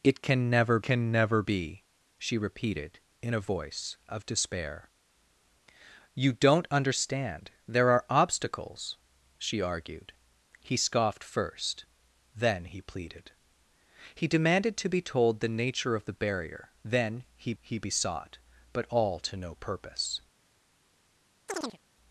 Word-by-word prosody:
"It 135 - +5
can 130 -4 +3
never 120 -1 +5
can 120 -2 +2
never 110 -1 +4
be," 95 -3 -3 0.3
she 120 - -1
repeated 100 -7 -4 0.2
in 120 -1 -3
a 110 -3 -2
voice - - -4
of - - -9
despair. - - -2 1.2
"You 135 +1 +3
don't 145 +8 +6
understand. 135 -1 0 0.2
There 125 +2 +5
are 125 0 +6
obstacles." - - +1 0.4
She - - -2
argued. 85 -2 -6 0.5
He - - -2
scoffed - - +2
first, - - -3 0.5
then 110 -6 +1
he 95 +2 -13
pleaded. 95 -2 -13 0.8
He 165 - 0
demanded 175 +7 +4
to 195 - -1
be 180 0 +1
told 115 -8 +2
the 115 - +1
nature 120 +1 0
of 105 - -6
the 105 - -7
barrier, 95 -6 -4
then 120 +1 0
he 120 - -5
he 115 - -6
besought, 100 -3 -2 0.3
but - - -3
all 105 -8 +1
to 100 - -4
no 90 -4 -10
purpose. 65 +1 -4
115 Hz, 125 wpm, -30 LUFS, 100-130 Hz, 1.2 s, don't